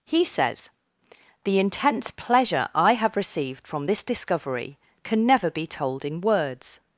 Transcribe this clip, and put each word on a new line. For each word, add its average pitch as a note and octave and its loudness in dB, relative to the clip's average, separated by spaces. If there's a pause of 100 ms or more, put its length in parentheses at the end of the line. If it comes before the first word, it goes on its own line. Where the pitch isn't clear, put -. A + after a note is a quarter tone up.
He E4 2
says: - -2 (720)
"The G3 2
intense G3+ 0
pleasure A#3 0
I F3+ 4
have A3 0
received C#3+ -4
from C#3+ -4
this F3+ 0
discovery C#3+ -4 (240)
can A3 0
never A#3+ 4
be D#3+ -6
told C3+ -4
in D#3 -6
words. E3+ -2 (180)